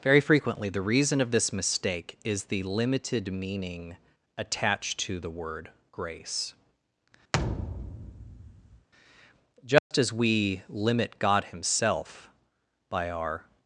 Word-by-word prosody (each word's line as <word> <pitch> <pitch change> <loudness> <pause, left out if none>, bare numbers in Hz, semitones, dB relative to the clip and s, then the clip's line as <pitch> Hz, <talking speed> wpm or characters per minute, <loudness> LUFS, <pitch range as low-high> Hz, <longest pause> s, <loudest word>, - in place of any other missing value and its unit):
Very 135 +2 +8
frequently 130 -8 +3
the 95 +1 -3
reason 135 +8 +3
of 120 -2 0
this 115 -3 +3
mistake 85 -2 -1
is 105 -3 -2
the 100 -3 -3
limited 115 +1 -1
meaning 95 -3 -7 0.4
attached - - 0
to 90 - -3
the 85 - -8
word 80 -1 -9 0.2
"grace." - - -5 3.1
Just 145 +3 +5
as 115 -4 +4
we 110 -4 +2
limit 115 0 0
God 100 -1 +4
Himself, - - 0 0.6
by 85 -1 -3
our 85 -1 -5
105 Hz, 105 wpm, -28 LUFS, 95-120 Hz, 3.1 s, Very